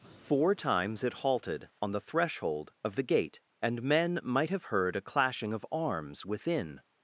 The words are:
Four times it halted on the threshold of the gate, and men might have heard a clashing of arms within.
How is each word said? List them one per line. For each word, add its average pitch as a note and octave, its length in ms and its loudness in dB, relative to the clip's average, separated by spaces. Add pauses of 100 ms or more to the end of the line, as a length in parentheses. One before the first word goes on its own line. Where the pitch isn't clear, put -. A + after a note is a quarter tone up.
(140)
Four D#3 400 2
times G#2+ 480 0
it A#2+ 180 -2
halted A#2 480 0 (120)
on G#2 100 0
the G2+ 100 0
threshold F#2+ 720 -2 (100)
of G#2 120 -4
the C3 80 0
gate, A#2+ 380 0 (200)
and A#2 220 0
men E3 400 2
might C3 260 0
have F#3 160 -4
heard F#2 300 2
a G2 60 0
clashing B2+ 520 0
of A2 180 -6
arms F2+ 540 -4
within. G#2 580 -4 (220)